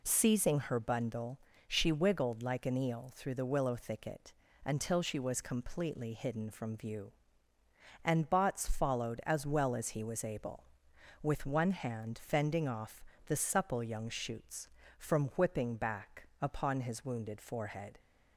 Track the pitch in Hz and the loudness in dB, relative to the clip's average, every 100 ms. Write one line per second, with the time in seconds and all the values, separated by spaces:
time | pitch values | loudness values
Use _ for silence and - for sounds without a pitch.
0 | - - 226 214 170 143 - 123 113 120 | 2 4 6 6 4 2 0 -2 0 0
1 | 117 120 117 135 - - _ - 170 151 | 0 -2 -6 -10 -18 -20 _ 2 4 4
2 | 190 185 123 113 123 127 135 127 131 117 | 2 4 0 0 -4 -2 0 0 0 -4
3 | 127 - 139 127 127 139 127 120 - 110 | -10 -10 -6 -4 0 2 2 -2 -6 -8
4 | 107 101 - - _ _ - 143 - 175 | -8 -12 -16 -20 _ _ -2 -2 2 0
5 | 170 147 127 123 - 123 - - 170 - | 2 -2 -2 -2 -2 -4 -4 -4 -4 -4
6 | 117 110 131 110 110 - 110 110 113 107 | -8 -4 -4 -4 -6 -6 -6 -6 -6 -6
7 | 104 _ _ _ _ _ _ _ - - | -8 _ _ _ _ _ _ _ -20 -4
8 | 170 165 156 185 196 - - - 147 123 | 2 2 4 4 4 2 0 4 4 2
9 | 117 117 - 156 143 147 135 120 113 110 | 0 -2 0 0 2 2 4 2 -4 -4
10 | 110 113 110 107 123 120 - - - - | -4 -4 -4 -6 -8 -12 -18 -20 -20 -20
11 | - - 151 143 143 147 175 185 131 113 | -20 -4 0 0 2 4 4 2 -2 -4
12 | 113 117 - 151 147 165 147 110 110 - | -6 -8 0 2 4 2 0 -2 -6 -12
13 | - - - 151 - 196 - 120 117 110 | -20 -20 -4 -2 2 2 2 -2 -2 -4
14 | 113 - - 113 - - - - - - | -4 -6 -6 -8 -10 -14 -14 -20 -20 -16
15 | - 156 139 - 180 147 120 113 117 104 | 0 2 2 4 2 2 -2 0 -2 -2
16 | - - - _ 143 - 143 135 127 113 | -10 -20 -20 _ -4 0 0 0 -2 -4
17 | 135 120 110 113 - 120 104 98 101 - | -4 -4 -6 -8 -6 -6 -4 -8 -12 -16
18 | _ _ _ | _ _ _